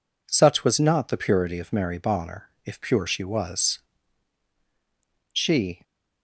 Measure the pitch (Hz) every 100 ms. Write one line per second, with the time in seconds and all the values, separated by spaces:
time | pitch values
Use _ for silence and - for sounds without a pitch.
0 | _ _ _ - 151 - 123 - 151 165
1 | 123 104 - 95 87 87 85 110 90 87
2 | 110 98 85 - - _ - - - 117
3 | 85 - 95 110 87 87 - - _ _
4 | _ _ _ _ _ _ _ _ _ _
5 | _ _ _ - - 156 92 87 _ _
6 | _ _